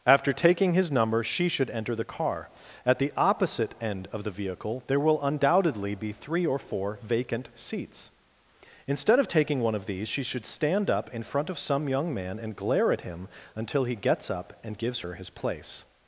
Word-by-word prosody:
After 140 +2 +7
taking 180 +3 +5
his 180 -2 +3
number 115 -3 +3
she 175 +11 +1
should 135 -7 +1
enter 115 +1 -3
the 115 - -3
car. - - -3 0.4
At 125 +1 +5
the 140 +1 0
opposite 190 - +2
end 105 -5 -4
of 105 - -6
the 105 - -3
vehicle 100 +5 -5
there 135 +1 +3
will 155 0 +3
undoubtedly 140 - +3
be 105 +1 -5
three 165 +12 -2
or 135 - +2
four 100 -5 -4
vacant 115 +1 -2
seats; 115 - -7 0.8
instead 210 - +4
of 280 - +4
taking 150 -4 +3
one 115 -2 +1
of 100 -2 -5
these 100 +2 -4
she 140 - -1
should 125 -2 -4
stand 190 +7 +1
up - - 0
in 115 - -5
front 145 +9 -2
of 170 - -6
some 140 +1 0
young 140 +4 0
man 95 +2 -5
and 110 -2 -7
glare - - +2
at - - 0
him 90 +1 -9 0.3
until 115 +5 0
he 125 -1 -2
gets 100 - 0
up - - -7
and 105 -2 -8
gives 120 +1 -2
her 90 -2 -7
his 90 +1 -10
place. - - -5
125 Hz, 200 wpm, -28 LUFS, 110-150 Hz, 0.8 s, After